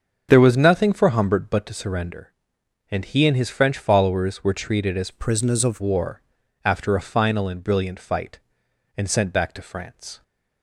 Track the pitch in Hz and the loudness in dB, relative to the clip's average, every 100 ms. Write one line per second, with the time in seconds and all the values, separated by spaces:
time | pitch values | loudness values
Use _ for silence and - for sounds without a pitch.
0 | _ _ - 131 127 123 160 180 208 196 | _ _ 4 6 8 6 4 4 0 2
1 | 190 117 101 95 101 107 - 107 104 92 | 2 2 0 0 0 -4 -4 -12 -8 -6
2 | 87 - - _ _ _ _ _ _ 101 | -8 -12 -20 _ _ _ _ _ _ -8
3 | - 135 151 131 120 - 135 135 - 101 | -4 0 2 2 -4 0 0 0 2 4
4 | 95 92 92 - 98 92 - 107 98 92 | 4 0 -4 -2 -4 -4 -4 -2 -2 -4
5 | 92 _ - 110 120 120 123 107 101 92 | -8 _ -4 -2 0 0 -2 -2 -2 -2
6 | 82 - _ _ _ _ 101 92 - 98 | -4 -10 _ _ _ _ -4 -2 -2 -2
7 | - 117 110 107 98 90 90 98 95 90 | -2 -2 0 -2 -4 -8 -2 -2 -2 -10
8 | - 85 - - _ _ _ _ _ - | -6 -6 -6 -20 _ _ _ _ _ -8
9 | 98 - 98 92 85 - - 92 87 _ | -4 -2 -2 -2 -4 -8 -14 -14 -14 _
10 | - - _ _ _ _ | -20 -20 _ _ _ _